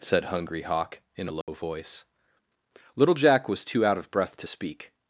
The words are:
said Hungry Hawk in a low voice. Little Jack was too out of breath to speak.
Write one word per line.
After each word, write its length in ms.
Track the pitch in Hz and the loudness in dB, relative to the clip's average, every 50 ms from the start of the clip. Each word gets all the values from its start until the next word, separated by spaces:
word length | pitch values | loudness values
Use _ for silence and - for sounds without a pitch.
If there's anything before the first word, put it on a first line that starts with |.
| - | 0
said 220 | - 98 87 82 | 2 0 0 0
Hungry 380 | - 85 87 85 82 82 80 80 | 0 -4 -4 -4 -4 -8 -8 -4
Hawk 360 | 87 85 80 85 - - - _ _ _ | -2 -2 -2 -2 -4 -8 -20 _ _ _
in 140 | - 95 | -8 -8
a 40 | 87 | -6
low 240 | 78 82 - - 78 | -6 -8 -8 -10 -10
voice. 500 | - 85 82 80 78 80 - - - - _ _ _ _ _ _ _ _ _ _ _ _ _ _ - _ - _ | -8 -8 -6 -6 -6 -8 -8 -10 -10 -12 _ _ _ _ _ _ _ _ _ _ _ _ _ _ -20 _ -14 _
Little 220 | 127 139 165 175 | 4 4 4 4
Jack 320 | 139 143 151 135 127 - - | 6 6 6 6 6 2 0
was 160 | 101 - - | -2 -2 -2
too 200 | - - 120 107 | 0 2 2 4
out 140 | 104 98 90 | 4 2 0
of 140 | 82 _ | -2 _
breath 240 | - 101 92 - - | 0 0 0 0 -4
to 100 | - - | -10 -8
speak. 480 | - - _ 101 80 76 _ - - _ _ _ | -8 -8 _ -8 -8 -8 _ -18 -20 _ _ _